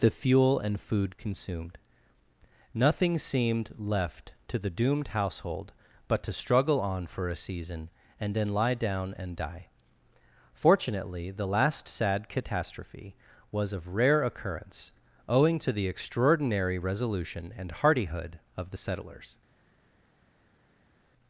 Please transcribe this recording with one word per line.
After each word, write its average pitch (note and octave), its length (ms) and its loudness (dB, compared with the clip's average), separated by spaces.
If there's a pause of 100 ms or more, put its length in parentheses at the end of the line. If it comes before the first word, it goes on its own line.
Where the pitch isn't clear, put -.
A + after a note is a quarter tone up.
The A2+ 80 8
fuel C3 480 4
and G#2 240 -2
food G2 380 0
consumed, F2 580 -6 (960)
nothing D#3 460 4
seemed A#2 580 0
left G2+ 540 -2 (160)
to - 100 -4
the F#2+ 140 -2
doomed C3+ 380 0
household F#2 640 -4 (340)
but - 160 0
to G#2+ 100 -4
struggle C3+ 480 2
on F#2+ 240 -2
for F2+ 240 -4
a F2 60 -2
season, E2 560 -6 (280)
and G#2 140 -2
then G#2+ 160 0
lie G#2+ 240 2
down F#2+ 460 -2
and F2+ 160 -6
die. E2 320 -8 (880)
Fortunately F#2+ 720 2
the G2 160 -4
last A2 420 2
sad G2+ 420 0
catastrophe - 840 -6 (380)
was G#2 220 0
of F2+ 200 -6
rare C#3 300 4
occurrence, - 680 -6 (380)
owing D3+ 300 4
to - 120 -2
the G#2 160 0
extraordinary A2+ 920 2
resolution F#2 760 -2
and F#2 160 -8
hardihood F2 680 0 (180)
of F2+ 140 -8
the G2+ 60 -6
settlers. - 600 -8 (1900)